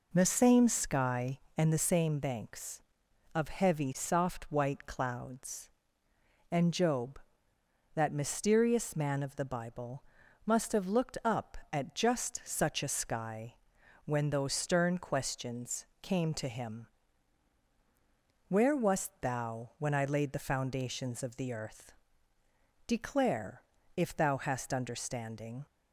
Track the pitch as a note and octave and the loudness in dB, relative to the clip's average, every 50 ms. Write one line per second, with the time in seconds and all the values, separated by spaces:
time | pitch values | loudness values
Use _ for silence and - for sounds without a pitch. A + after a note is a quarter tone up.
0 | _ _ - F3 F#3 - - - B3 B3 B3 B3 B3 A3+ - - - - - C#3 | _ _ 2 4 4 4 4 6 8 8 8 8 8 6 4 0 -2 0 0 0
1 | C3 B2+ B2 B2 B2 C3 C3+ - - _ _ - D#3+ D#3+ D#3+ D#3 - - F#3 E3+ | 2 2 0 0 -2 -4 -6 -8 -12 _ _ 2 4 4 4 2 2 2 4 4
2 | E3 D#3+ D3+ C#3+ C3+ C#3 B2+ A2 - - - - - - - - _ _ _ _ | 4 2 0 0 -2 -4 -4 -4 -8 -12 -14 -12 -12 -12 -12 -14 _ _ _ _
3 | _ _ _ _ _ - - D#3+ D3+ - - - G3 F#3 D#3+ D3+ D3 C3 C3 - | _ _ _ _ _ -6 -4 -4 -4 -4 0 2 4 4 4 4 0 -4 -2 -4
4 | - - F3+ E3+ F3 F3+ - - - - D3+ D3 C#3+ C#3 C#3+ - - - - - | -2 2 2 2 2 2 -2 -6 -10 -2 0 2 2 2 0 -4 -10 -12 -4 -4
5 | C3 B2 B2 B2 B2+ B2+ B2+ C3+ - - - - - _ _ _ _ _ _ _ | -2 -2 -2 -6 -8 -10 -12 -14 -12 -12 -12 -12 -14 _ _ _ _ _ _ _
6 | _ _ _ _ _ _ _ _ _ _ F3 E3+ E3+ E3+ D#3+ - F3+ E3 C#3+ B2+ | _ _ _ _ _ _ _ _ _ _ 2 4 4 4 4 4 2 2 2 0
7 | A#2 C3+ C#3 - - _ _ _ _ _ _ _ _ _ _ _ _ _ - D#3 | -2 -6 -10 -18 -20 _ _ _ _ _ _ _ _ _ _ _ _ _ 0 0
8 | D3+ D3 C#3+ D3 C#3+ - - - - G3+ G#3+ A3+ A#3 A#3 A#3+ A#3 - - - D#3 | 2 2 2 -2 -2 -2 -4 -2 2 4 6 6 6 4 4 2 0 -2 -4 -2
9 | D3 C#3+ C#3 C#3 C#3+ C3+ - - C#3 C3 B2+ A#2+ A#2 A#2 - - B2 A#2+ B2+ C#3 | 0 0 0 -2 -2 -4 -4 -6 -4 -4 -4 -6 -6 -8 -10 -10 -10 -10 -10 -14
10 | - - _ - - - _ _ - G#3 A3 A3+ - - - G#3+ F#3 F#3 G#3 B3 | -16 -20 _ -20 -20 -20 _ _ 0 2 2 2 2 2 0 0 0 2 0 0
11 | B3+ - - - - A#3 G#3 C#3 - - - - - _ - D3 C3 - _ - | 0 0 -8 -2 0 0 0 0 -2 -4 -14 -14 -10 _ -4 -4 -4 -4 _ 2
12 | - A3+ B3 A3+ - - - - - - - - F3 D3+ - - D#3 C3+ - - | 2 2 2 2 -4 -6 -8 -10 -10 -8 -2 0 0 0 0 -2 -4 -4 -4 -4
13 | - - C3 A2+ A2+ A2+ A2 A2 A2+ A#2 - _ _ _ _ _ _ - - - | -4 -4 -4 -4 -4 -6 -8 -8 -10 -12 -16 _ _ _ _ _ _ -20 -20 -14
14 | _ - D3+ D3 D3 D3 C#3+ C#3+ C#3 C#3 - - - - F#3 F3 F3 F3 F3+ F3 | _ -2 0 2 2 2 0 0 0 0 -2 -4 -2 2 2 4 4 2 2 -2
15 | - - - C3+ - - - - - B2 A#2+ A#2+ B2 - - - - _ _ _ | -2 -2 -2 -2 0 -2 -6 -6 -8 -8 -8 -8 -8 -8 -8 -10 -10 _ _ _
16 | - - G3 F3+ E3 D#3+ D3+ - - C3 A2 B2 B2 A2+ A2 A#2 A2+ _ _ _ | -4 0 0 2 2 0 -2 -2 -6 -6 -6 -6 -8 -8 -8 -12 -14 _ _ _
17 | _ _ _ _ _ _ _ _ _ _ _ _ _ _ _ _ _ _ _ _ | _ _ _ _ _ _ _ _ _ _ _ _ _ _ _ _ _ _ _ _
18 | _ _ _ _ _ _ _ _ _ _ F3 G3+ A#3 C#4 D4+ C#4 A3+ G3+ F#3+ F#3+ | _ _ _ _ _ _ _ _ _ _ 2 4 4 4 4 2 2 2 2 2
19 | - - _ _ - B2+ B2 A#2+ A#2+ A#2 A2+ A2+ B2 A#2 _ _ D3 D3 D3 C#3+ | -2 -8 _ _ -4 -4 -2 -2 -4 -6 -6 -8 -12 -14 _ _ -2 0 2 2
20 | C#3 C3+ C#3+ D3 D3 C3+ - C#3+ - - C#3+ C3 C3 C3 B2 C3 C3 A#2+ - - | 2 2 2 0 0 0 -2 -8 -2 -2 -2 0 0 -2 -2 -4 -4 -4 -6 -6
21 | C3+ B2+ B2 - - B2 A2+ - C3+ B2+ A#2+ A2 A2 A2 - - - - - _ | -6 -6 -6 -6 -8 -8 -6 -6 -6 -6 -4 -6 -8 -10 -12 -18 -20 -20 -20 _
22 | _ _ _ _ _ _ _ _ _ _ _ _ _ _ _ _ _ - A#3+ A3 | _ _ _ _ _ _ _ _ _ _ _ _ _ _ _ _ _ -2 -2 -2
23 | - - - C#4 C4+ A3+ C#3+ A2+ G#2 F#2 - - _ _ _ _ _ _ - - | -2 -2 0 2 2 2 2 0 -4 -8 -14 -16 _ _ _ _ _ _ -2 -2
24 | E3+ - - - D#3+ C#3+ C#3 B2+ - D3 C3+ A#2+ - - D3 B2+ B2+ B2 A#2+ - | -2 -2 2 0 2 2 2 0 -2 -4 -4 -4 -2 -4 -2 -2 -2 -4 -6 -8
25 | - - C3 A#2+ A2+ A2+ A2+ G#2+ A2 A2+ A#2 B2+ C#3+ _ _ _ _ _ | -6 -6 -6 -6 -6 -8 -10 -10 -10 -10 -10 -12 -12 _ _ _ _ _